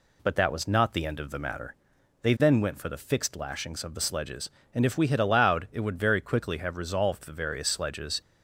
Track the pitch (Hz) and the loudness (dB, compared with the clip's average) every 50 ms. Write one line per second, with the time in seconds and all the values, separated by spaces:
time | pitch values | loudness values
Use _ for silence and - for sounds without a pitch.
0 | _ _ _ _ _ 101 87 - 92 78 76 87 - 98 101 110 117 110 - 87 | _ _ _ _ _ -2 2 2 2 2 0 -4 -2 0 4 4 2 2 2 -2
1 | 80 78 76 76 76 71 71 73 71 67 - 55 60 60 - _ _ _ _ _ | -2 -2 -4 -6 -8 -8 -8 -6 -6 -6 -8 -8 -10 -14 -14 _ _ _ _ _
2 | _ _ _ _ - 117 120 113 147 151 143 113 104 98 - - - 85 71 - | _ _ _ _ 2 2 4 6 6 6 6 6 4 0 -4 -6 -10 -10 -10 -10
3 | - - 139 127 - - - 78 73 69 69 - - 85 82 - - 85 80 80 | -2 -2 -2 -2 -2 -4 -6 -6 -8 -8 -8 -8 -8 -8 -8 -10 -10 -10 -6 -6
4 | - - 90 78 76 67 64 - - - _ _ _ _ _ 120 123 131 - - | -4 -2 -2 -4 -4 -6 -8 -10 -10 -12 _ _ _ _ _ 2 2 2 4 2
5 | 160 127 143 117 107 98 107 120 120 98 87 82 - - - 117 107 107 95 82 | 2 2 4 2 4 4 6 6 6 6 4 2 -2 -6 -6 -4 -2 -2 -2 0
6 | 104 107 107 95 - - - 120 - - 85 78 87 90 85 90 87 82 95 92 | 2 2 2 2 2 0 -2 0 0 -2 -4 -2 -4 -6 -4 -4 -6 -4 0 2
7 | 104 98 85 - - - 78 80 82 76 76 67 - - - - 85 76 71 78 | 2 2 0 -2 -10 -14 -8 -6 -4 -4 -4 -4 -2 -4 -2 -2 -4 -4 -4 -6
8 | 76 73 - - _ _ _ _ | -8 -6 -6 -6 _ _ _ _